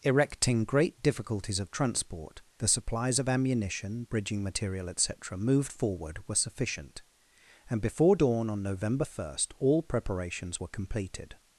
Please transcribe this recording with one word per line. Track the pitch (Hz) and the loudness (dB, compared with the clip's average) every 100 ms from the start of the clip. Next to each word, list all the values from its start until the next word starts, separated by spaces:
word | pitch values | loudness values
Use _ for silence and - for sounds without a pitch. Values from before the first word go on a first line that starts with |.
"Erecting | 143 135 143 - - 117 | 4 4 2 2 2 4
great | 110 139 165 - | 4 4 2 2
difficulties | 151 - 104 107 - 98 | 0 0 -2 -4 -2 -4
of | 98 | -4
transport, | - 135 - - 87 76 - - _ | 0 0 0 -6 -10 -12 -16 -20 _
the | 110 | 2
supplies | - - 113 127 123 | 2 0 0 2 2
of | 131 | 2
ammunition, | 127 131 123 98 - 98 117 | 2 2 2 0 -4 -6 -8
bridging | 117 113 101 104 | -2 -4 -2 -2
material, | 98 - 101 95 90 | -2 -2 -2 -4 -6
et | 87 | -2
cetera, | - - - 92 | -2 -2 -10 -4
moved | 113 139 135 | 2 2 2
forward | - 117 90 78 80 - | -2 -2 -2 -8 -10 -4
were | |
sufficient, | 107 - - 127 - 67 - - _ _ _ - - - | -2 -2 -4 -4 -4 -10 -16 -20 _ _ _ -20 -20 -4
and | 117 | -2
before | 107 - 165 | -2 4 6
dawn | 196 139 113 113 | 6 4 4 0
on | 104 | -2
November | 98 95 107 135 | -4 -2 0 0
first | 151 - 80 69 - - | -2 -4 -8 -4 -6 0
all | 135 156 | 2 2
preparations | - 117 - 92 90 - 92 - | 2 -4 -2 -4 -4 -6 -8 -8
were | 90 | -8
completed. | - 92 110 95 - - - _ | -6 -4 -4 -6 -10 -14 -18 _